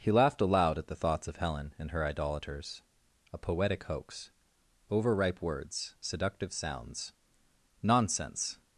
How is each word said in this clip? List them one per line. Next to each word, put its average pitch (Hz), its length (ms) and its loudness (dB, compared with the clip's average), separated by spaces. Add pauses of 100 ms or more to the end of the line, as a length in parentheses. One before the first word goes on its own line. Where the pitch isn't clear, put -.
He 110 100 2
laughed 127 300 6
aloud 90 380 4
at - 80 -8
the - 80 -8
thoughts 78 320 0
of 82 80 -8
Helen 73 420 -4
and 80 140 -6
her 80 120 0
idolaters. 73 800 -4 (500)
A - 60 -10
poetic 92 460 0
hoax. - 480 -8 (580)
Overripe 101 540 2
words. 73 560 -4
Seductive 90 540 -4
sounds. 62 580 -8 (720)
Nonsense! 104 760 0 (180)